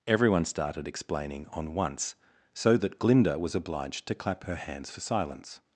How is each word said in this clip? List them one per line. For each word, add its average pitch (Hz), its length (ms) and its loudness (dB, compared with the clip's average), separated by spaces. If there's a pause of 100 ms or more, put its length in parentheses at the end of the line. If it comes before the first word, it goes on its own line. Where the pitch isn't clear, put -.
Everyone 107 380 6
started 76 420 -4
explaining 73 640 -6
on 80 220 -6
once 76 400 -4 (400)
so 113 200 6
that 98 220 -2
Glinda 110 400 6
was 82 160 -2
obliged 78 540 -6
to 110 80 -4
clap - 300 -4
her 90 100 -6
hands 71 340 -10
for - 100 -16
silence. - 640 -6 (140)